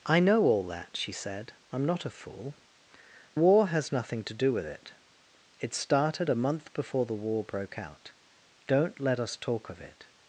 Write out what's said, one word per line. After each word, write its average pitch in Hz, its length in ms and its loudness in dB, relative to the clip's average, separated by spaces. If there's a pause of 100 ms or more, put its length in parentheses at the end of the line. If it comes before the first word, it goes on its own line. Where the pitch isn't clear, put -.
"I 165 120 6
know 196 260 6
all 104 200 4
that," 87 320 -8
she - 140 -6
said. 101 420 -8 (180)
"I'm 135 140 -2
not 170 200 -2
a 135 120 -10
fool. - 380 -12 (800)
War 190 340 6
has 160 240 -2
nothing 117 320 -2
to 110 100 -10
do 131 180 2
with 95 140 -2
it. - 280 -14 (680)
It 123 140 -6
started 151 540 0
a 131 80 2
month 139 380 -2
before 135 320 -2
the 110 140 -6
war 110 240 -2
broke - 340 -6
out. 80 340 -14 (540)
Don't 139 320 2
let 131 220 0
us 113 160 -6
talk - 340 -4
of 85 100 -16
it." - 280 -18 (200)